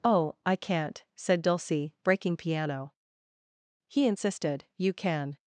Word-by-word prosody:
'Oh, 180 -10 +4
I 185 - +5
can't,' 170 -5 -2
said 180 -3 +2
Dulcie, 160 -4 +1
breaking 185 -1 +3
piano. 155 -4 -3 0.9
He 285 -2 +4
insisted: 190 - -1
'You 190 0 +1
can. 150 -7 -2
170 Hz, 120 wpm, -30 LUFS, 150-190 Hz, 0.9 s, I